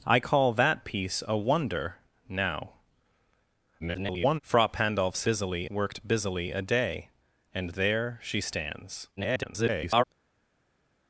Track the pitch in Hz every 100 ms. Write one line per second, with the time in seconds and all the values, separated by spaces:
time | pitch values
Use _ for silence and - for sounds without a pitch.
0 | - 123 - 143 131 113 139 - - 101
1 | 95 - - 107 107 160 131 85 82 -
2 | _ _ - 92 95 76 - - _ _
3 | _ _ _ _ _ _ _ _ 82 87
4 | 98 90 127 156 - 120 107 - 107 101
5 | 92 - 117 107 95 87 90 101 101 -
6 | 104 113 104 90 85 98 95 120 110 85
7 | - _ _ _ _ 95 90 82 98 110
8 | 120 117 - 107 - 92 76 - 98 -
9 | - - 98 - - 101 117 92 80 117
10 | 123 _ _ _ _ _ _ _ _ _